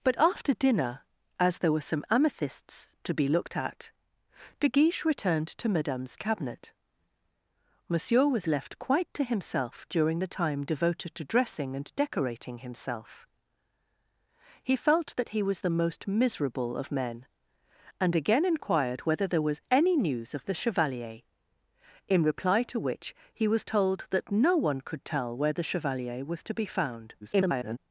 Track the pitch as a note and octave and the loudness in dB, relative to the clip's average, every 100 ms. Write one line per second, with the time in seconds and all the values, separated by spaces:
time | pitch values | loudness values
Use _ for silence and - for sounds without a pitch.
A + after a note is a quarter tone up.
0 | C4 - E4 - - B3 C4+ G#3+ B2 B2+ | 0 2 2 2 -2 2 4 4 0 -4
1 | _ _ _ - F3+ - E3+ D#3 - D3+ | _ _ _ 0 0 2 2 2 0 -4
2 | - A#3 D4 - C#3 - - - - _ | 0 2 2 0 -6 -6 -12 -14 -14 _
3 | - D3+ C#3 D#3+ - D#3+ C3 - - _ | -4 0 2 0 0 -6 -6 -8 -18 _
4 | _ _ _ _ - _ C#4+ C#4 D#4+ - | _ _ _ _ -20 _ 2 4 4 2
5 | D#4+ D4 F#3+ D#3+ D#3+ - A3+ F3 D3 B2+ | -2 0 0 0 -2 -4 0 0 0 -4
6 | B2+ - G#3+ A3 B2+ A#2 - _ _ _ | -4 -6 -4 -4 -4 -8 -16 _ _ _
7 | _ _ _ _ _ _ _ _ _ E3+ | _ _ _ _ _ _ _ _ _ -2
8 | - A#3+ C#4+ B3 D#3+ C#3+ - - - D4 | 2 2 4 0 0 -2 -4 -14 0 0
9 | - - B3 G#3 - D#3+ B2 - - E3+ | 0 -4 -2 -2 0 -2 -2 -8 -4 0
10 | D#3 E3 F3+ - E3 C#3+ C#3 D3+ E3+ E3+ | 2 0 -4 -2 -2 0 -2 0 0 0
11 | F3 - C#3 A3+ B3 - C3+ C3+ C#3+ - | -8 -10 -2 0 0 -4 -6 -6 -6 -4
12 | C#4+ - C3 A#2 - A#2+ B2 B2 - A#2 | -2 0 -2 -4 -8 -10 -10 -8 -6 -6
13 | G#2+ - - _ _ _ _ _ _ _ | -8 -20 -20 _ _ _ _ _ _ _
14 | _ _ _ _ - - - C4 - E4 | _ _ _ _ -20 -12 -4 0 2 2
15 | - - - G#3+ G3 G3 F3 E3+ E3+ - | 0 -6 -4 -2 -2 0 0 2 0 -2
16 | - G#3 B3 - C#3 C3 A#2+ B2+ C3 C#3 | -4 2 0 2 -2 -2 -4 -4 -2 -2
17 | B2 A#2 B2+ _ _ _ _ _ - _ | -2 -6 -14 _ _ _ _ _ -20 _
18 | F3+ E3 D3+ A#3+ F#4 D#4+ - E3 B2+ B2+ | 2 2 4 2 4 0 2 2 2 0
19 | - D#3 G3 E3+ D3+ D3 _ C4 F4 E4+ | 0 0 2 2 0 -2 _ 4 4 4
20 | F3+ A#2+ A2+ - - - A#3+ F3 D3+ B2+ | 2 -2 -4 -8 -4 -2 0 0 0 -2
21 | A#2 A2+ _ _ _ _ _ _ - - | -8 -12 _ _ _ _ _ _ -20 -20
22 | _ F#3 D3+ - F#3 G#3 B3 A#3 C#3 - | _ 4 4 2 2 2 0 -2 -2 -4
23 | - - - _ G#3+ A3 - A3 F#3+ F#3+ | -10 -14 -20 _ 2 2 2 2 2 0
24 | - F#3+ - G3+ D4+ F4+ F3+ C3+ - C#3+ | -2 -2 0 2 4 4 2 -2 -6 -10
25 | - D3 A#2+ A#2+ D3+ D#3 E3 C3 C#3+ C3 | -4 -4 -2 0 0 0 -2 -2 -2 -2
26 | B2 B2 C#3 E3 - G3+ - - C#3+ A#2 | -4 -6 -6 -6 -4 -4 -2 -2 -2 -4
27 | A2 - G#2+ G3 F#3 C3+ A2 A#2+ _ | -14 -16 0 2 2 0 -2 -8 _